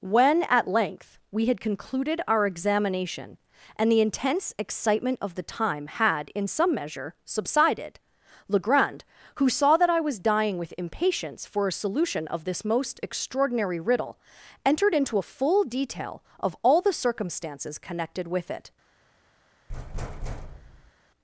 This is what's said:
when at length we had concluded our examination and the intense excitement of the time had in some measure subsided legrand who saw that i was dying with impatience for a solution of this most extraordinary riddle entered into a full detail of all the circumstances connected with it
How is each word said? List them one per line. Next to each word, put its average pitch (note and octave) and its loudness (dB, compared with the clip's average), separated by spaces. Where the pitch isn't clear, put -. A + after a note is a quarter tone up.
when B3+ 4
at - 2
length F#3 -2
we A3 0
had A#3+ 0
concluded C4 -2
our G#3+ 2
examination F#3 -2
and A3+ 2
the A3+ 6
intense C4+ 0
excitement A3 -2
of F3+ -6
the F3+ -6
time D3+ -2
had D#3 0
in G3+ -2
some E4+ 0
measure D3 -6
subsided G#3+ 0
legrand G3+ 2
who C#4 2
saw C#4+ 4
that F4 4
i E4+ 2
was D4 -2
dying G#3+ 0
with F3 -6
impatience F3 -2
for G3+ 0
a F#3 0
solution G3 -2
of D#3+ -6
this F3+ -4
most A3+ -2
extraordinary A3+ -2
riddle F3 0
entered E4+ 4
into C4+ 2
a F#3 -4
full F4+ 2
detail G#3+ -6
of F3+ -2
all D4 6
the F#4+ 2
circumstances E3+ -4
connected E3+ -6
with E3+ -2
it - -10